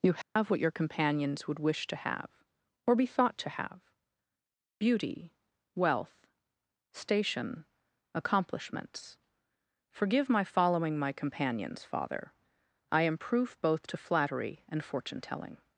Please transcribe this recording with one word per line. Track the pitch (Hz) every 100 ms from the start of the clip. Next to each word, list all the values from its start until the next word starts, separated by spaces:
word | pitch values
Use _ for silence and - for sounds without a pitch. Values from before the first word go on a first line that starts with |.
You | 185
have | 165 - 214 214
what | 202
your | 160
companions | - 156 - 151 147 143 143 -
would | 147
wish | 151 156
to | -
have, | - - - - _ _ _ _ _ -
or |
be | 240
thought | 254 - 247 -
to | -
have, | - - 185 _ _ _ _ _ _ _ _ _ _
beauty, | 220 233 127 - 165 _ _ _ _
wealth, | - 175 123 - _ _ _ _ _ _ _ _
station, | - - 208 208 - 117 - - _ _ _ _
accomplishments." | 165 - 196 180 - - 151 - - - - _ _ _ _ _ _ _
"Forgive | - 202 254 277
my | 220
following | 185 - 180 175 160 151
my | 139
companions, | - 143 - 135 113 85 -
father; | - - - - - _ _ _ _ _ _
I | 156
am | 165 160
proof | - 240 247 -
both | 160 156 -
to | -
flattery | - 165 143 131 110 - _
and | 156
fortune | - 131 - -
telling." | - - - - _